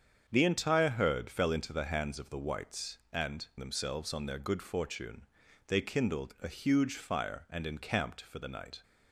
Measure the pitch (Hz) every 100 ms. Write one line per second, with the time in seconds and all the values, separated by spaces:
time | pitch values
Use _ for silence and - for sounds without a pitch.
0 | _ _ _ 113 175 165 156 160 160 117
1 | 87 65 60 - 85 80 - 80 73 78
2 | 73 71 69 71 69 58 50 - - -
3 | _ 82 73 76 - - 65 - 69 71
4 | 78 80 71 69 69 98 - 90 78 -
5 | 58 - - _ - - - 98 - 143
6 | 117 76 67 - - - 143 139 131 -
7 | - 87 52 50 - 85 78 78 - 107
8 | 65 - - - 67 57 50 - _ _
9 | _